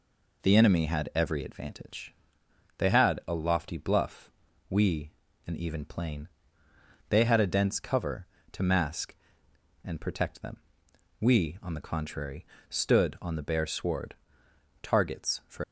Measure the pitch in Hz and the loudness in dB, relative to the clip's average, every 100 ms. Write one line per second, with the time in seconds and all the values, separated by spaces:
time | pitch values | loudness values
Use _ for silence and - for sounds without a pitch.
0 | _ _ _ _ 98 104 113 87 78 82 | _ _ _ _ 4 6 6 4 2 -2
1 | 71 80 80 76 - - - - - - | -2 0 0 -2 -6 -8 -10 -10 -16 -16
2 | - _ _ _ _ _ _ - 92 120 | -18 _ _ _ _ _ _ -2 2 4
3 | 110 78 - 85 80 82 - 82 - 101 | 4 2 -4 -2 0 0 -2 -8 0 0
4 | 62 - - _ _ _ _ 98 104 78 | 0 -8 -20 _ _ _ _ 2 2 0
5 | 73 _ _ _ - 85 85 78 73 - | -6 _ _ _ -10 -6 -4 -6 -8 -6
6 | 82 73 76 _ _ _ _ _ _ _ | -6 -6 -10 _ _ _ _ _ _ _
7 | _ 104 117 113 98 98 101 - - 131 | _ 2 4 4 4 2 0 -2 -2 -2
8 | 85 60 - _ _ - 92 92 76 - | -2 -6 -12 _ _ -2 2 2 2 -4
9 | - - _ _ _ _ _ _ 104 82 | -12 -14 _ _ _ _ _ _ -10 -6
10 | - - 85 - - - _ _ _ _ | -6 -2 -4 -4 -12 -14 _ _ _ _
11 | _ _ 117 120 80 87 90 78 - 80 | _ _ 4 4 2 -4 -8 -8 -4 -4
12 | 78 - 71 71 - - _ - - 117 | -4 -6 -8 -10 -14 -20 _ -8 2 4
13 | 85 - 87 82 73 80 78 - 90 73 | 4 -2 -6 -4 -2 -2 -2 -4 -4 -4
14 | - - _ _ _ _ _ _ - 110 | -6 -16 _ _ _ _ _ _ 0 0
15 | 92 - - - _ - - | 2 -4 -8 -10 _ -10 -8